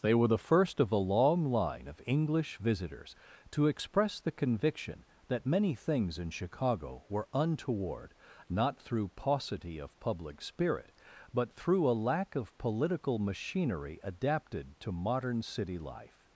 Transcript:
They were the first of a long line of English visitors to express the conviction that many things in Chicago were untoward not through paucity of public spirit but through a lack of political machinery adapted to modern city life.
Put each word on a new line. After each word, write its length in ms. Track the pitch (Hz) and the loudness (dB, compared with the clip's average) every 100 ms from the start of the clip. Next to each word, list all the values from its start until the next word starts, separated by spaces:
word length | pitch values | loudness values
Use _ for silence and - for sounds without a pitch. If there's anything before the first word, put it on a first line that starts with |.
They 120 | 107 | 6
were 140 | 117 117 | 6 6
the 100 | 110 | 4
first 420 | - 165 190 - | 4 4 4 2
of 120 | 110 | 2
a 60 | 107 | 4
long 480 | 95 101 135 175 | 4 4 4 4
line 420 | 147 120 82 60 - | 2 2 2 -2 -10
of 140 | - | -10
English 520 | - 143 156 160 151 - | -2 0 2 0 -2 -2
visitors 580 | 107 95 87 - - - - - - | 0 0 -2 -8 -14 -20 -20 -20 -6
to 160 | - 147 | 2 2
express 520 | 139 - 196 214 - | 2 0 0 0 -2
the 120 | 160 | -6
conviction 760 | - 131 110 151 - - - - _ - | -2 0 2 0 -2 -12 -12 -18 _ -4
that 180 | 120 | -2
many 300 | 127 180 208 | 0 2 2
things 440 | 131 - 143 92 80 | 0 0 2 0 -2
in 100 | 85 | -6
Chicago 760 | - 90 - 127 107 67 64 - | -6 -8 -2 0 0 -4 -12 -4
were 220 | 101 - | -4 -2
untoward 800 | 135 165 151 - 107 90 62 - _ - - - | 0 0 0 -2 -2 -2 -6 -10 _ -20 -20 -4
not 300 | 87 127 135 | 0 0 -2
through 280 | - 117 98 | -4 -2 -2
paucity 680 | - 139 139 - 98 87 80 | -4 -2 0 -2 -8 -8 -10
of 200 | 71 _ | -10 _
public 420 | 120 87 78 73 | -4 -4 -8 -10
spirit 500 | - - 170 85 - _ - - - | -14 -4 -2 -2 -6 _ -20 -20 -4
but 180 | 123 120 | -2 -2
through 380 | - - 190 143 | -4 2 4 4
a 40 | |
lack 420 | 117 113 160 196 | 2 2 0 -2
of 220 | 147 104 _ | -4 -6 _
political 600 | 120 110 165 180 - 117 | -2 0 0 0 0 0
machinery 800 | 101 95 - 185 160 82 71 80 | 0 -2 -4 -2 0 -2 -6 -8
adapted 760 | 98 90 131 151 - 82 67 - | -10 -4 -2 -2 -4 -8 -8 -10
to 120 | - | -6
modern 500 | 87 98 127 127 117 | -2 -2 -2 -2 -4
city 360 | 110 - 92 87 | -4 -4 -4 -6
life. 440 | 73 57 57 _ _ | -8 -12 -16 _ _